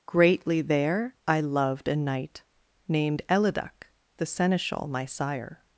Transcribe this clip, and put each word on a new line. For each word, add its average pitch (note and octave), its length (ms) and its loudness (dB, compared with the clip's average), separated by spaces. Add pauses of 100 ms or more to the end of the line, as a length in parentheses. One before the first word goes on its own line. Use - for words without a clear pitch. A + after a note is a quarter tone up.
Greatly E3+ 560 4
there D#3 540 0 (120)
I D#3 140 2
loved C#3 460 0
a C#3+ 80 0
knight, C#3 480 -4 (440)
named D3+ 420 0
Eliduc, - 580 0 (300)
the E3 100 -2
seneschal F3+ 600 0
my C3 180 -6
sire. C#3+ 600 -8 (120)